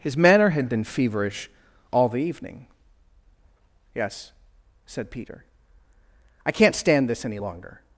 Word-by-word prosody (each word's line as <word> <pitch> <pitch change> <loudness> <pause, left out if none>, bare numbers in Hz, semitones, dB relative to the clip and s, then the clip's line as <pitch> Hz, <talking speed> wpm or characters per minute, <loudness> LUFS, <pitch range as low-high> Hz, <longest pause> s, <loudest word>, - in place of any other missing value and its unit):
His 150 -2 -6
manner 195 +5 +7
had 145 -7 -1
been 115 -2 -3
feverish 105 -5 -4 0.4
all 125 0 +3
the 120 - -6
evening. 160 +3 -7 1.3
"Yes?" - - -7 0.5
said - - -11
Peter. - - -15 1.0
"I - - +1
can't 215 -2 +5
stand 145 -7 +3
this 115 -1 -5
any 105 -2 -7
longer. 100 -4 -12
125 Hz, 130 wpm, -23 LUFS, 110-160 Hz, 1.3 s, manner